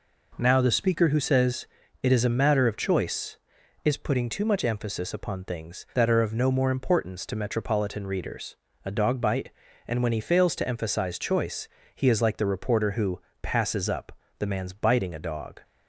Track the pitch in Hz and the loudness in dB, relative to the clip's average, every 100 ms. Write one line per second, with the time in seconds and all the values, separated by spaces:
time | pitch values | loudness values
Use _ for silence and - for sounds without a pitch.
0 | _ _ _ - 123 131 123 - 190 175 | _ _ _ -2 2 4 4 2 0 2
1 | 165 147 - 135 127 123 - _ _ _ | 2 2 2 4 4 -2 -12 _ _ _
2 | 123 127 123 120 143 139 123 107 - 165 | 2 4 4 2 4 4 2 0 0 2
3 | 90 - - - _ _ _ _ 151 143 | 0 -4 -10 -14 _ _ _ _ -2 -2
4 | - 123 120 - 214 202 123 107 104 - | -2 0 0 -2 0 0 0 -2 -4 -6
5 | 90 104 - 95 92 85 80 - - - | -6 -6 -4 -6 -4 -8 -8 -14 -4 0
6 | 117 113 110 113 131 131 131 131 - 180 | 4 4 2 0 2 2 0 0 2 0
7 | - 92 - 107 104 113 - 107 104 107 | 0 -10 -6 -6 -2 -4 0 0 0 -4
8 | 98 98 62 - - - _ _ 98 101 | -4 -4 -4 -10 -14 -16 _ _ -6 0
9 | 107 127 117 123 - _ - - - 123 | 0 2 0 0 -6 _ -20 -20 -6 0
10 | 123 113 - 175 180 - - 117 107 - | 0 0 2 4 4 2 -4 -2 -2 -2
11 | 92 - - 190 90 - - _ _ - | -2 -4 -2 -2 -2 -6 -14 _ _ 0
12 | 131 110 113 - 101 95 - 113 104 101 | 2 4 2 2 0 0 0 2 2 0
13 | 101 90 _ _ - 120 107 104 98 82 | -2 -2 _ _ -2 -2 0 -2 -2 -4
14 | - - _ _ 101 98 92 92 110 123 | -6 -20 _ _ -4 -2 -6 -2 2 2
15 | 92 82 85 78 50 - _ _ | 0 -6 -6 -6 -8 -16 _ _